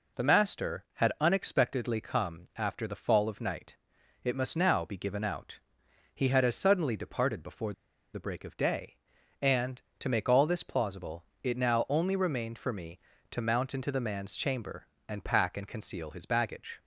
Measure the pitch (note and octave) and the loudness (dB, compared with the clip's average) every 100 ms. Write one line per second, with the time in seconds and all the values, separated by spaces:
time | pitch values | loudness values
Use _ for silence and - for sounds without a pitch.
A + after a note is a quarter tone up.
0 | _ - B2+ F3+ G#3 - F2+ F#2 _ - | _ -4 4 4 4 -2 -4 -6 _ 0
1 | - - D#3+ F#3+ - - B2 B2+ A#2 A2 | 0 4 2 2 2 2 2 0 -2 -4
2 | - B2 F#2 E2 F2+ - G#2+ - G#2+ G2+ | 0 -2 -2 -6 -14 -4 -4 -4 -8 -6
3 | - A2 G#2+ G2+ A2 D#2+ - - _ _ | 4 4 4 -2 -4 -4 -10 -20 _ _
4 | _ _ B2+ C3 C3 D#3+ F3+ G#2 E2 F#2+ | _ _ -4 0 0 2 4 2 0 -4
5 | G2 G2+ G#2 D#2+ - - _ _ _ _ | -4 -2 -4 -4 -10 -20 _ _ _ _
6 | _ - C3+ C3 B2 - F#3+ G3 D3 G2+ | _ -2 2 4 4 4 4 4 2 -2
7 | F#2 - C3 G2+ E2 - A2 G2+ _ _ | -4 -2 0 -2 -8 -6 -6 -6 _ _
8 | _ G2 G2+ F2 F2 - D3+ C3+ F#2 _ | _ -8 -6 -6 -10 -4 -2 -2 -8 _
9 | _ _ _ _ C3+ B2+ B2+ B2+ _ _ | _ _ _ _ 0 0 -2 -8 _ _
10 | C3+ A#2 A2+ B2+ D#3 F3 - C3 G#2 F#2+ | 0 0 6 6 6 0 0 0 0 -4
11 | E2+ E2+ _ _ B2 A#2+ B2+ A#2 - D3 | -8 -8 _ _ -4 0 2 2 2 0
12 | F3+ F#3+ F3+ C3 A2+ A2+ C3+ G#2 E2 F2 | 2 0 0 -2 -4 -6 -6 -4 -8 -12
13 | _ _ _ - A2+ A#2+ C3 C3+ C3+ C3 | _ _ _ -4 0 0 0 -4 -2 -2
14 | A2+ G2+ G2 - C#3+ C3 F#2+ - _ _ | -2 -4 -6 -4 -2 -2 -6 -10 _ _
15 | - G#2 - A2+ F#2 - G2 A2 - F#2 | -8 -8 0 2 2 -2 -8 -6 -4 -4
16 | D#2+ F2 - A#2+ A2+ D#2+ - - | -6 -10 -2 -2 -2 -6 -12 -16